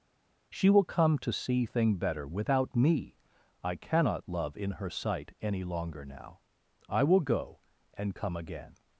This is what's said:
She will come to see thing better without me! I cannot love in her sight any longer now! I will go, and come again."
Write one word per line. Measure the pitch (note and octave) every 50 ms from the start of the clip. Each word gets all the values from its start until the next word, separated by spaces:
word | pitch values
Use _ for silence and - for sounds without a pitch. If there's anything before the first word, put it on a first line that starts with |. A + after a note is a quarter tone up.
| _ _ _ _ _ _ _ _ _ _
She | - - -
will | G3 G3+ G3+ G3
come | - - - E3 D#3+ D#3 C3+
to | - A#2
see | G#2+ - - - B2 B2+ A#2+
thing | - _ A#2+ A2+ A2+ G#2
better | F2 G2 F2+ D#2 D2+ D2
without | C#2 E2 G2+ G#2+ - C3+ C3 C3 - -
me! | B2 B2+ D#3 E3+ B2 - - _ _ _ _ _ _ _ _ _ _
I | - F2+ F#2
cannot | F2+ - - - E3 D#3 A2+ F2 D#2 -
love | - F2 F2 D#2+ D2 D2
in | - G2+ G2
her | F#2 - G2 F2+
sight | - - - A2 F#2+ D#2+ - - - _
any | - G#2+ G2 F#2 F#2
longer | F2 F2 E2+ E2+ E2+ D2 D2 C#2+
now! | C#2 - - - A1 - _ _ _ _ _ _ _ _ _ _
I | - G#2 G#2+ C3+
will | D#3 F3+ F#3+
go, | D3 - A#2+ E2+ C#2 - - _ _ _ _ _ _ _ _
and | - G2+ G2+ F#2
come | - - F#2+ F2
again." | F2 E2 D#2+ E2+ D2+ D2+ C2+ - _ _ _ _